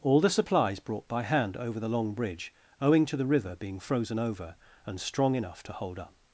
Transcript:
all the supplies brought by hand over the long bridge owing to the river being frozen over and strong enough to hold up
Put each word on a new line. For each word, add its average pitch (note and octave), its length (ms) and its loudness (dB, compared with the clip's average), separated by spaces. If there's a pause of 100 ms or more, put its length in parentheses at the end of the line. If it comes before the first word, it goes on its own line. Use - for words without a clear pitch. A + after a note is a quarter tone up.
all C#3 160 6
the F#3 100 4
supplies C#3 500 2
brought - 280 -6
by A#2 160 -2
hand A2 320 0
over A#2 240 -6
the A2 100 -4
long A2+ 240 0
bridge G2+ 400 -6 (280)
owing D3+ 240 6
to C#3+ 120 -4
the C3+ 80 0
river A#2 300 0
being F#2+ 240 -8
frozen A#2 380 -2
over F#2+ 380 -4 (300)
and F#2+ 140 -8
strong C3 360 0
enough F#2 280 -6
to - 100 -12
hold F#2 260 -8
up F2 140 -14 (200)